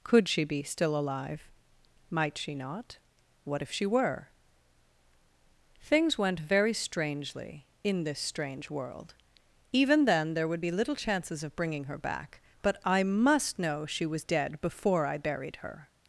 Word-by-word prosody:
Could 230 -5 +7
she 170 -1 +3
be 145 -1 -3
still 150 +1 0
alive? 140 +1 -4 0.6
Might 155 -3 0
she 150 - -5
not? 140 - -9 0.5
What 145 0 -4
if 145 - -7
she 205 - -1
were! 250 +6 +1 1.5
Things 310 +1 +4
went 190 -4 +1
very 195 +8 +4
strangely 145 -5 -4 0.2
in 195 -4 0
this 150 -3 -4
strange 150 -2 -5
world! 135 -5 -9 0.6
Even 280 +3 +6
then 160 -5 +4
there 160 0 0
would 170 +1 -3
be 175 0 -2
little 235 +11 0
chances 175 - -2
of 150 -1 -9
bringing 160 -4 -3
her 145 +1 -8
back, 155 -1 -7 0.2
but 200 -1 +2
I 190 0 +4
must 235 +5 +4
know 155 -3 -2
she 160 +3 -2
was 155 -1 -4
dead 155 -2 -1
before 175 -2 +1
I 140 - -2
buried 145 -1 -5
her! - - -13
160 Hz, 155 wpm, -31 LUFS, 150-200 Hz, 1.5 s, Could